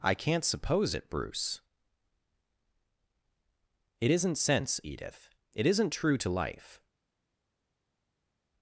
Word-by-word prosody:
'I 95 0 +3
can't 160 +7 0
suppose - - +1
it, - - -7
Bruce.' - - -4 2.4
'It 120 - +3
isn't 175 +1 +3
sense, 135 -2 +2
Edith; 75 -3 -13 0.2
it 110 - -2
isn't 205 -3 +4
true 150 -2 +1
to 90 - -2
life. 90 +1 -5
145 Hz, 100 wpm, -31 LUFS, 110-170 Hz, 2.4 s, isn't